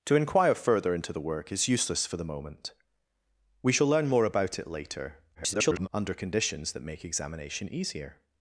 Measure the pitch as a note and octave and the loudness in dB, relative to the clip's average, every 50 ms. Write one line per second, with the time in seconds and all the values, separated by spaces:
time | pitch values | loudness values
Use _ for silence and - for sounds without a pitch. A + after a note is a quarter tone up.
0 | _ - C#3+ D3 D3+ - - F#3+ F#3 D#3+ A#2+ - - B2 A2+ G2+ F#2 F2+ F2 F2 | _ 4 4 4 4 4 4 6 6 6 4 4 4 4 4 4 4 2 0 0
1 | E2 - D#2+ D#2+ D2 D#2+ D#2 D#2 D#2 - G2 F#2+ - - B2 A#2 - - E2+ - | -2 -4 -6 -4 -4 -2 -4 -4 -4 -4 -2 -2 2 2 2 2 2 0 0 -2
2 | - - - E2+ E2 D#2+ D2+ C#2+ C#2+ D2+ D2 - - - - _ _ _ _ _ | -2 -2 -4 -6 -4 -6 -6 -6 -8 -10 -12 -12 -14 -14 -14 _ _ _ _ _
3 | _ _ _ _ _ _ _ _ _ _ _ _ - B2+ B2 - D3+ C#3 D3 D#3+ | _ _ _ _ _ _ _ _ _ _ _ _ 0 0 4 4 4 4 4 2
4 | D3+ C#3 C3 A#2+ A2 G#2 - G#2 G2 F#2 - - - E2 E2 D2+ D2 - - D2+ | 2 4 4 4 4 4 4 2 0 0 -2 -6 -8 -6 -8 -8 -8 -8 -8 -8
5 | C2+ C2+ - - _ _ _ - - - - - - D#3+ - - F#2+ - - G#2 | -8 -10 -10 -16 _ _ _ -6 -4 -2 0 2 2 2 2 2 -2 -2 -2 -2
6 | G#2 F#2+ F2+ - G#2 F#2 E2+ A2 - - - D2 D#2 - - - C2 D#2+ D#2 - | -2 -2 -4 -4 -4 -2 0 0 0 0 -4 -6 -8 -8 -8 -8 -8 -10 -10 -10
7 | - F2 D#2 - D2 D2 D#2+ D#2+ D2 C#2+ - - G2+ - - E3 F#3+ - - D#2 | -8 -6 -6 -6 -6 -6 -8 -10 -10 -10 -8 -8 -8 -6 -6 -6 -6 -6 -6 -8
8 | C#2+ C2 - _ _ _ _ _ | -10 -10 -14 _ _ _ _ _